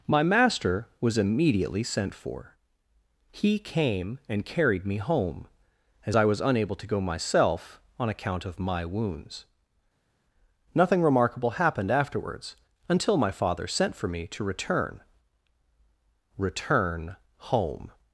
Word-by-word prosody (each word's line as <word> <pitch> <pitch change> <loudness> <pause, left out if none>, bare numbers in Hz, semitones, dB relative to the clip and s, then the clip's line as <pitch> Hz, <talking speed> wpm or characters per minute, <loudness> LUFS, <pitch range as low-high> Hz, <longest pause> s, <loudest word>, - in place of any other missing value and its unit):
My 150 0 +5
master 170 - +4
was 120 -2 +1
immediately 105 - +2
sent 110 -5 -2
for. - - -12 0.7
He 210 0 +1
came 125 - -2
and 105 -3 -3
carried 100 - +1
me 100 0 -3
home, 105 - -2 0.6
as 105 +2 +1
I 110 -1 +6
was 105 -1 +2
unable 120 -6 +1
to - - -13
go 100 -1 -1
myself 85 -3 0 0.2
on - - -1
account 90 0 -4
of 95 -4 -10
my 90 -2 -3
wounds. 95 -3 -6 1.3
Nothing 180 +3 +5
remarkable 125 -5 +3
happened 120 - +1
afterwards 145 0 -2 0.3
until - - +3
my - - +2
father - - -2
sent - - 0
for - - -5
me 85 -1 -6
to 115 - -7
return 95 -2 -2 1.4
return 85 +2 -1 0.2
home. - - -3
105 Hz, 125 wpm, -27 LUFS, 95-140 Hz, 1.4 s, I